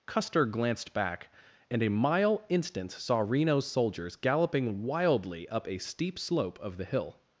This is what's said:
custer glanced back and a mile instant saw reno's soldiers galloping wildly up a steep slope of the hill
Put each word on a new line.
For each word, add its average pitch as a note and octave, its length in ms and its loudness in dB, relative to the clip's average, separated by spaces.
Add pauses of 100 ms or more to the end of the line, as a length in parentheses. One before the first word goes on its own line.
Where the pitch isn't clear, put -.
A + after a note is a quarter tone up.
custer F3 400 2
glanced A2+ 480 -2
back F#2 400 -2 (360)
and A#2 120 0
a A2+ 80 4
mile E3+ 600 2
instant D3 420 -2
saw - 280 0
reno's C#3 460 2
soldiers F#2+ 520 -2
galloping C3 680 0
wildly A#2 640 0
up A2 200 -4
a F#2 100 -4
steep F3+ 420 -6
slope A#2+ 400 -2
of G2 160 -8
the F2+ 100 -6
hill F2+ 360 -4 (200)